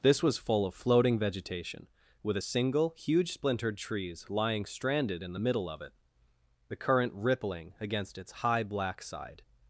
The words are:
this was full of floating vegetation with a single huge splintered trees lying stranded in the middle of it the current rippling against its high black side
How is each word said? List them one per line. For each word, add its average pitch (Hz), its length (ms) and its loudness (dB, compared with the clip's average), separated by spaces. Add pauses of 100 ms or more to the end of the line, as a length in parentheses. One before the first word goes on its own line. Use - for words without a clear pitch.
this 139 220 6
was 156 140 2
full 107 280 2
of 92 80 -4
floating 120 460 4
vegetation 92 680 -4 (360)
with 104 120 2
a 98 60 0
single 135 560 0
huge 170 360 2
splintered 117 440 -2
trees 95 540 -6
lying 107 360 0
stranded 127 560 -2
in 90 120 -8
the 95 60 -6
middle 107 320 0
of 78 120 -10
it 71 120 -12 (760)
the - 60 -8
current 127 400 2
rippling 98 640 -2
against 104 380 -6
its 92 140 -12
high 117 320 0
black 98 380 -4
side - 420 -12 (260)